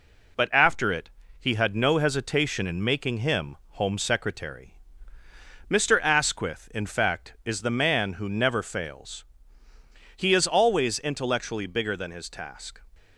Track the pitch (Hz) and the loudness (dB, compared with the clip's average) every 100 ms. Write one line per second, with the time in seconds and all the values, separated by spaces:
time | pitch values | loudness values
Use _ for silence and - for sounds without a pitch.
0 | _ - - - 120 135 160 - 113 85 | _ -20 -10 -2 2 6 4 4 0 -2
1 | - - - - 131 110 113 107 131 160 | -6 -20 -20 -6 -2 2 2 4 2 4
2 | 151 135 - 147 147 - 95 85 110 143 | 2 0 -2 0 0 -2 -2 -2 -2 -2
3 | 131 117 135 120 71 69 - - 101 101 | -2 -2 0 -2 -4 -12 -20 -4 -2 0
4 | - 117 107 - 80 64 69 - - - | 0 0 0 -6 -10 -12 -18 -20 -20 -20
5 | - - - - - - - 208 - 208 | -18 -18 -20 -20 -20 -20 -2 0 4 2
6 | 151 151 - - 92 76 - 113 104 - | 6 4 2 -2 -6 -6 -8 -6 -4 0
7 | 104 85 - - - 104 117 120 156 139 | 2 0 -8 -10 -6 -4 -2 0 0 0
8 | 101 98 104 101 131 117 - 104 80 67 | -2 -4 -4 0 0 0 -4 -6 -6 -10
9 | - - - - - - - - - - | -16 -16 -18 -20 -20 -20 -20 -20 -20 -20
10 | - - 185 185 - 175 233 185 123 107 | -20 -2 4 4 4 4 4 4 2 0
11 | 147 143 127 120 - 110 98 104 107 95 | -4 -2 0 0 0 -6 -2 -2 -2 -4
12 | 87 85 - - 76 64 - - - - | -6 -8 -12 -12 -12 -12 -18 -18 -20 -20
13 | - | -20